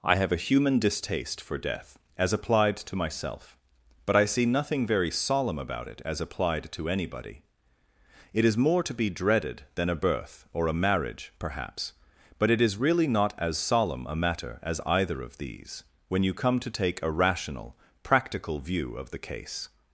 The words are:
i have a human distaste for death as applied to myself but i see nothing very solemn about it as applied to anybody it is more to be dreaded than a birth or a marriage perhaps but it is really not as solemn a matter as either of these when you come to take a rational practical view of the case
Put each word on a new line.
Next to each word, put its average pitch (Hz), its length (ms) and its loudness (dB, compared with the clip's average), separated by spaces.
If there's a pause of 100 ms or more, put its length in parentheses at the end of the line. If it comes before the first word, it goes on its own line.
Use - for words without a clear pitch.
i - 120 4
have 92 160 2
a 85 120 0
human 135 360 4
distaste 98 600 -2
for 73 200 -6
death - 400 -8 (180)
as 92 160 2
applied 107 440 2
to - 180 -10
myself 80 600 -6 (520)
but 101 80 2
i 104 100 8
see 120 220 0
nothing 135 400 0
very 95 240 2
solemn 123 480 -2
about 62 280 -8
it 57 180 -16
as 78 160 -2
applied 80 500 -2
to 80 160 -6
anybody 62 540 -4 (920)
it 113 140 4
is 110 100 6
more 165 280 4
to 127 100 -6
be 117 160 0
dreaded 90 540 0 (120)
than 87 140 2
a 85 60 2
birth 76 580 -2
or 82 140 2
a 80 60 0
marriage 85 640 0
perhaps - 560 -8 (440)
but 107 120 4
it 113 120 4
is 104 160 2
really 160 300 2
not 104 320 2
as 82 180 0
solemn 85 480 0
a 76 100 -6
matter 82 460 -2
as 82 240 -4
either 85 340 2
of 62 160 -10
these 52 480 -12 (240)
when 95 160 2
you 95 80 2
come 123 280 0
to 123 100 -6
take 92 320 -2
a 80 100 0
rational 78 640 0 (260)
practical 107 580 0
view 73 360 -4
of 65 140 -10
the 71 80 -8
case - 500 -10 (260)